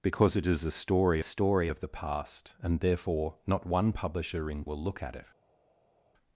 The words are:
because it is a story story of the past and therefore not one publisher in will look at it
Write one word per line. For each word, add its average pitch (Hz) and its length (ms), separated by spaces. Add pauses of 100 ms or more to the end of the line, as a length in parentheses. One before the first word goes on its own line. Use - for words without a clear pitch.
because 98 320
it 87 120
is 82 160
a 78 80
story 92 500
story 98 480
of 78 120
the - 80
past - 720
and 85 180
therefore 82 560 (100)
not 95 200
one 90 260
publisher 82 580
in 73 160
will 73 160
look 92 200
at 65 140
it - 100 (1120)